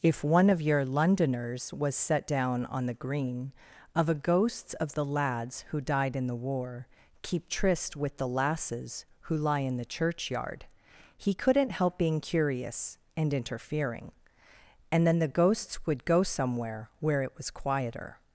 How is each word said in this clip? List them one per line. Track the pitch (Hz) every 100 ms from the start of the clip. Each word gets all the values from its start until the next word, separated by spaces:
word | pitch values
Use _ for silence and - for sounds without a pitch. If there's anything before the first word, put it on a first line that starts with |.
If | 165 -
one | 147 170 196
of | 175
your | 151 147 131
Londoners | 139 165 190 147 123 120 123 -
was | - 143
set | 139 - 151 -
down | 139 127 123 120
on | 131 123
the |
green | 120 131 143 127 123 131 - - - -
of | - 156
a |
ghosts | 151 156 175 226 - -
of | - 156
the | -
lads | 143 143 139 120 120 - -
who | 151
died | 131 139 135
in | 131 127
the |
war | 120 127 135 127 123 123 _ _ _
keep | - 170 -
tryst | - 196 170 -
with | 147 143 -
the | 131
lasses | 127 139 160 - 120 123 - - _
who | -
lie | 160 151 143
in | 135 127
the |
churchyard, | 120 - 165 170 - 120 120 - - _ _ - - _
he | -
couldn't | 190 - 262 269
help | 180 180 -
being | 165 156
curious | - 170 151 127 113 - - - _ -
and | 156
interfering, | 139 117 117 - 151 139 117 - _ _ _ _ - - _ _
and | 165 170
then | 170
the | 156
ghosts | 170 175 220 - - -
would | 139
go | - 170
somewhere | 196 - 127 120 113 110 110 _
where | 156 143
it | 131 -
was | -
quieter. | - 139 139 123 - - - _